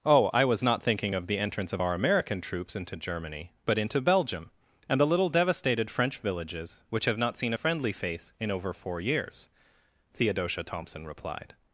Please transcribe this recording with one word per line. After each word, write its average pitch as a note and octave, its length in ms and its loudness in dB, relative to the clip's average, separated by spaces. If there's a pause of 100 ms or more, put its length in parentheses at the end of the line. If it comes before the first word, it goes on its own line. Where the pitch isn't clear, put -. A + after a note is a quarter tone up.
"Oh, C#3 280 8
I C3 120 6
was A#2+ 180 2
not A#2 180 4
thinking G#2 340 0
of F2+ 120 -2
the G2 120 0
entrance G2+ 340 -2
of F#2 100 -2
our F2+ 140 2
American A#2 460 0
troops - 360 -6
into F2+ 200 -6
Germany, E2 560 -8 (140)
but A2 120 4
into G#2+ 220 0
Belgium C3 520 0 (360)
and C3+ 140 2
the D3 60 6
little F3 220 2
devastated C#3+ 600 2
French B2+ 300 0
villages E2+ 720 -4
which A2+ 160 -2
have A2 120 2
not A#2 180 0
seen A#2 180 -2
a A2+ 40 0
friendly D3 380 -2
face E2+ 460 -6
in G#2+ 120 -2
over F#2 220 -2
four F2 280 -6
years," B2 480 -4 (640)
Theodosia F#2 500 0
Thompson E2 440 -10
replied. - 480 -10 (180)